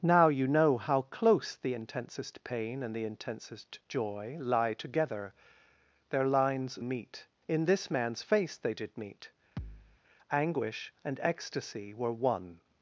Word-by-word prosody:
"Now 170 -1 +9
you 135 -3 +2
know 150 -1 +6
how 135 +1 +2
close 220 - +4
the 130 -2 -3
intensest 110 -2 -8
pain 120 +2 -4
and 115 -3 -5
the 115 - -3
intensest 110 -1 -9
joy 105 +6 -4
lie 115 -4 +2
together. 110 -8 -2 0.8
Their 135 -1 +2
lines 135 -2 +2
meet. 120 -3 -6 0.2
In 160 0 +1
this 195 +2 +3
man's 115 -3 -1
face 205 -7 +2
they - - -2
did 110 +2 -9
meet. 105 -3 -11 1.0
Anguish 145 -6 -1
and 135 -2 -3
ecstasy 140 -10 -3
were 120 +1 -2
one. 115 -8 -1
130 Hz, 135 wpm, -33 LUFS, 110-150 Hz, 1.0 s, Now